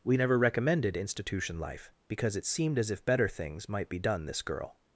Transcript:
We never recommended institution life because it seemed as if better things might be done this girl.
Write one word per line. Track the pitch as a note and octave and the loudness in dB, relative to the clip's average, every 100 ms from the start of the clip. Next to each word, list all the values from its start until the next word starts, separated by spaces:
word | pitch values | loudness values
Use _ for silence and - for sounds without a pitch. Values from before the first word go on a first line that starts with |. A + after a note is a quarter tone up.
We | - B2+ | 4 2
never | B2+ B2+ | 4 6
recommended | A#2+ A#2 C3 E3+ A2 F2 | 4 4 2 2 0 -2
institution | G2+ - G2 F#2+ - E2+ | -6 -6 -4 -4 -4 -6
life | D2+ C2+ - _ _ | -6 -8 -16 _ _
because | A2 A#2 | -2 -2
it | G2 | 0
seemed | - - D#3 C3 | -2 0 0 2
as | G#2+ | 0
if | G2 | -2
better | - B2+ G#2+ | 2 4 2
things | - D#2 D#2 - | 0 -8 -8 -6
might | G2+ F#2 | -6 -4
be | F2+ | -2
done | A2 F#2+ | 0 -2
this | D2+ - | -4 -6
girl. | - - - - _ | -6 -6 -6 -12 _